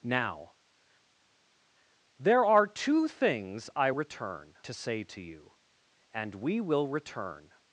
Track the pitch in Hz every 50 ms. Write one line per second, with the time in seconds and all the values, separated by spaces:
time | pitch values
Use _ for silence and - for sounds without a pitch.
0 | - 120 123 127 120 104 85 76 80 - _ _ _ _ _ _ _ _ _ _
1 | _ _ _ _ _ _ _ _ _ _ _ _ _ _ _ _ _ _ _ _
2 | _ _ _ _ 131 185 233 254 240 202 220 208 208 208 - - - 262 302 320
3 | 320 302 - - 269 214 139 110 98 92 98 113 - - _ 143 139 135 131 143
4 | 151 - - - 123 98 90 73 73 76 80 - - - 117 - - 123 113 110
5 | 101 - - 101 90 85 80 78 76 - _ _ _ _ _ _ _ _ _ _
6 | _ _ - 113 107 104 98 95 107 151 202 233 220 170 151 143 147 135 139 151
7 | 147 - - 123 101 92 78 71 73 92 _ _ _ _